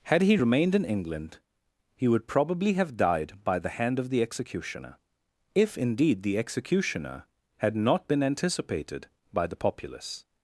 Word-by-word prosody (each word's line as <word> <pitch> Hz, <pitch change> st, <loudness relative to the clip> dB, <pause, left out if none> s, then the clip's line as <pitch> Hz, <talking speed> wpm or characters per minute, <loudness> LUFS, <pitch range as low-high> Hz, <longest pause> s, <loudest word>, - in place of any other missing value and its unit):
Had 160 Hz, +3 st, +4 dB
he 210 Hz, +3 st, +7 dB
remained 160 Hz, -, +4 dB
in 200 Hz, -, +3 dB
England, 80 Hz, -6 st, -5 dB, 0.6 s
he 125 Hz, -, 0 dB
would 115 Hz, -1 st, +2 dB
probably 180 Hz, +8 st, +2 dB
have 180 Hz, -, -1 dB
died 80 Hz, +1 st, +1 dB
by 90 Hz, -1 st, +1 dB
the -, -, -5 dB
hand 120 Hz, +3 st, -1 dB
of 125 Hz, 0 st, -4 dB
the 125 Hz, -3 st, +2 dB
executioner, 65 Hz, -, -6 dB, 0.6 s
if 210 Hz, +2 st, +3 dB
indeed 120 Hz, -4 st, +2 dB
the 100 Hz, 0 st, 0 dB
executioner 120 Hz, -, -2 dB, 0.3 s
had 105 Hz, 0 st, 0 dB
not 120 Hz, +12 st, +2 dB
been 145 Hz, -1 st, +2 dB
anticipated 140 Hz, +6 st, -2 dB, 0.3 s
by -, -, +1 dB
the -, -, -8 dB
populace. -, -, -5 dB
125 Hz, 155 wpm, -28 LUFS, 105-175 Hz, 0.6 s, he